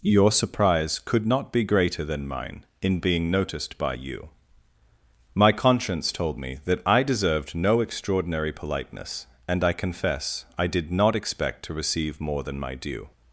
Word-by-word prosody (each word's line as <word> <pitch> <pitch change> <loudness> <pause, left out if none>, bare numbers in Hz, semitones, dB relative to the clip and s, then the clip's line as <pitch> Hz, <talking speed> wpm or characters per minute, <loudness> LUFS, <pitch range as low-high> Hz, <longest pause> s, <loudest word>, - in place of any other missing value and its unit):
"Your 105 0 +6
surprise 90 -7 +3
could 115 -2 -1
not 130 +4 +1
be 120 -1 +2
greater 90 -5 +2
than 75 -2 -5
mine 65 -2 -8 0.2
in 95 -1 +1
being 85 -1 +1
noticed 95 +1 -2
by - - -2
you. 65 +1 -9 1.1
My 105 +2 +8
conscience 120 - +2
told - - -3
me 65 0 -8
that 90 0 +1
I 125 - +7
deserved 100 - 0
no 105 +7 +3
extraordinary 85 -8 -2
politeness, - - -7 0.2
and 90 0 0
I 85 - +4
confess 90 -1 -3
I 85 - +1
did 90 -2 -2
not 105 +5 +4
expect 110 - -3
to - - -8
receive 75 -1 -2
more 75 -2 -3
than 70 +2 -7
my 65 -1 -6
due." 65 - -8
90 Hz, 160 wpm, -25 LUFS, 75-105 Hz, 1.1 s, My